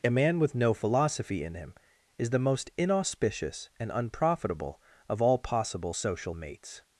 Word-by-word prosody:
A 120 - +5
man 145 +8 +4
with 150 -5 +2
no 120 -2 +4
philosophy 110 -4 +1
in 80 - -8
him 85 - -13 0.4
is 120 0 -2
the 130 - +4
most 135 +1 +1
inauspicious 190 +2 0
and 115 -3 -5
unprofitable 120 - -1 0.3
of 105 +2 -3
all 125 +2 +6
possible 100 -8 -3
social 85 - -3
mates. 80 -3 -13
120 Hz, 155 wpm, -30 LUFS, 105-140 Hz, 0.4 s, all